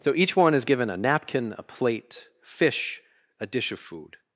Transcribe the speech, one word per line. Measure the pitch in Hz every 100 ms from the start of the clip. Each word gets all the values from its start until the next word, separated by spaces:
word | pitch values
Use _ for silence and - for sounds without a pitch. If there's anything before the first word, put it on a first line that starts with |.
So | 143
each | 143 185
one | 190 170
is | 143
given | 120 127 117
a | 95
napkin, | 117 151 - 135 117 101
a |
plate, | - - 127 113 _ - - _
fish, | - - 160 - - - _ _ _ _
a |
dish | 104 98 -
of | 98
food. | - 82 78 - _